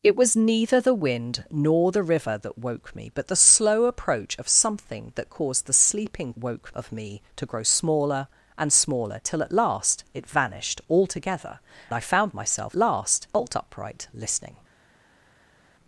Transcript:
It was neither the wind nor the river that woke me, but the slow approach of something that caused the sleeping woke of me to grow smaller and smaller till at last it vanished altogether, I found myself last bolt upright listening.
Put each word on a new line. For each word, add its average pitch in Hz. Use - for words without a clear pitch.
It 202
was 240
neither 226
the 254
wind 123
nor 160
the 202
river 156
that -
woke 120
me, 110
but -
the 190
slow 214
approach 160
of -
something 117
that -
caused -
the -
sleeping 190
woke 117
of -
me 107
to 123
grow 113
smaller 143
and 147
smaller 113
till 156
at -
last 175
it -
vanished 123
altogether, 180
I 117
found 196
myself 104
last 175
bolt -
upright -
listening. -